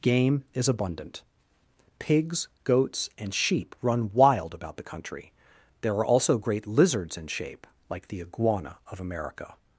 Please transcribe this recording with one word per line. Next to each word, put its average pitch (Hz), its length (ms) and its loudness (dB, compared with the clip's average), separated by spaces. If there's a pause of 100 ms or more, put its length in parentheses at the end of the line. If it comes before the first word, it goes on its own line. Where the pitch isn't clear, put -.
Game 127 520 2
is 127 140 0
abundant; 90 560 -4 (720)
pigs, 160 500 0 (160)
goats, 135 540 0
and 101 160 -8
sheep - 480 -2
run 120 320 0
wild 123 400 6
about 78 240 -12
the - 60 -14
country; - 500 -12 (480)
there 107 120 0
are 110 120 2
also 123 320 4
great 107 280 -2
lizards 110 520 2
in 80 100 -12
shape - 380 -10 (240)
like 87 180 -8
the 92 140 -8
iguana 92 560 -2 (120)
of 90 100 -12
America. 87 560 -10 (240)